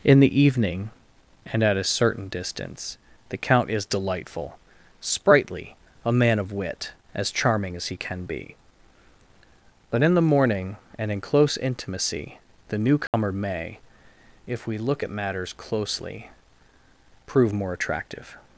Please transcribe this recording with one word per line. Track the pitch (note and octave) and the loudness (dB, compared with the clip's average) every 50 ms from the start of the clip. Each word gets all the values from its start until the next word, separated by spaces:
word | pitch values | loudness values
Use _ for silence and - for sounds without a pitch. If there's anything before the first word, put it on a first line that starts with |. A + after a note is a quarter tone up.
| - | 6
In | - C#3 C#3 | 8 8 8
the | C#3 - - C3+ | 8 6 6 6
evening, | C#3+ C#3+ B2+ B2 A2 F2+ F2 F#2 G2+ G#2+ - _ _ _ _ _ _ _ _ _ _ - - | 4 4 4 2 0 0 -2 -4 -8 -8 -12 _ _ _ _ _ _ _ _ _ _ -6 -2
and | A2 | 2
at | A2 G#2+ G2 | 2 4 2
a | F#2+ F#2 | 2 0
certain | - - - A#2+ A2+ - - G2 | 0 2 2 2 2 2 -2 -8
distance, | G2 - F2+ F2+ - - - - - - - - - - _ _ _ - _ _ _ | -8 -8 -8 -8 -8 -8 -8 -10 -10 -10 -12 -12 -14 -14 _ _ _ -20 _ _ _
the | - | -10
count | B2 - - C3+ B2 - - | -8 0 2 2 2 2 0
is | A2 G#2+ G2 | -4 -4 -2
delightful, | _ - G2 F#2+ G2 F#2 F2 - - - E2 D2+ C#2+ - - _ _ - - - _ _ _ | _ -4 -2 -2 -2 -4 -4 -6 -10 -10 -10 -10 -10 -12 -20 _ _ -20 -20 -20 _ _ _
sprightly, | - - - - _ - D3 C#3+ - - G2 D#2+ - - - _ _ _ _ - - | -6 -4 -4 0 _ 6 6 6 4 0 -10 -10 -10 -14 -20 _ _ _ _ -6 -2
a | A#2+ | 2
man | A#2+ B2 A#2+ A#2 A2+ G#2 | 4 4 4 4 4 2
of | G2 F#2+ | -2 -4
wit, | G2+ G2 F#2 E2 - _ - - - _ _ _ - | -4 -6 -4 -6 -6 _ -12 -14 -14 _ _ _ -6
as | - G2+ - | -4 -4 -4
charming | - - - B2+ A2 G#2 G2 F#2 F2 | -2 0 2 2 2 2 -2 -6 -8
as | F2 - | -8 -8
he | - F#2+ | -8 -8
can | - - - F#2+ F2+ F2+ | -8 -8 -8 -8 -8 -6
be; | - D#2+ B1 G1+ - - _ _ - _ _ _ _ _ _ _ - _ _ - _ _ _ _ _ _ _ _ - _ _ _ _ | -8 -8 -8 -10 -14 -20 _ _ -20 _ _ _ _ _ _ _ -20 _ _ -20 _ _ _ _ _ _ _ _ -20 _ _ _ _
but | - A#2+ | 0 2
in | C#3+ E3 F3+ | 4 4 4
the | F3 E3 | 4 4
morning, | D#3+ D3 C#3+ C3+ A#2+ G#2+ F#2+ F#2 F#2+ G#2+ - _ _ - | 4 4 4 4 2 2 0 -4 -6 -10 -12 _ _ -10
and | - A2 G#2+ | -8 -4 -4
in | G#2 G2 | -4 -6
close | - - - C#3+ D3+ D3 - | -4 2 4 4 4 4 2
intimacy, | - - C3 B2 - - - F#2 F2+ - - - - - - - - _ _ _ _ _ - | -4 -4 -4 -4 -6 -8 -8 -6 -4 -4 -4 -4 -6 -8 -10 -16 -20 _ _ _ _ _ -6
the | A2 G#2 | -4 0
newcomer | G#2+ B2 D3 D3 - - - A2 G#2+ G2+ | 2 2 2 2 2 -2 -2 0 0 -2
may, | F#2+ G2 G2+ G2 F#2 E2 E2 F2 - - - _ - _ _ - _ _ _ - - - _ | -2 -4 -4 -4 -4 -6 -6 -8 -12 -16 -20 _ -20 _ _ -20 _ _ _ -20 -20 -20 _
if | - B2 A2+ - | -8 -8 -6 -4
we | A#2+ A2 G#2+ | -6 -6 -4
look | A2 C3 C#3+ - G#2 | -2 -2 -2 -2 -4
at | - | -6
matters | G2+ G#2 G2+ G2 F#2+ F#2 F#2 - - | -6 -6 -4 -4 -4 -6 -8 -8 -10
closely, | - - - A2+ G#2+ G#2 - - - - F2 G2+ A2 - - - _ _ _ _ _ _ _ _ _ _ _ _ _ _ _ - _ _ | -16 -8 -4 -4 -4 -2 -4 -6 -6 -8 -10 -12 -14 -16 -20 -20 _ _ _ _ _ _ _ _ _ _ _ _ _ _ _ -20 _ _
prove | - - C#3 B2 G#2+ G2+ | 0 2 4 4 4 2
more | G2+ G2 F#2 F2+ | -2 -4 -4 -4
attractive. | - - - D#2+ D#2 - _ - - - - - - _ _ _ | -6 -4 -4 -4 -6 -6 _ -14 -16 -16 -18 -20 -20 _ _ _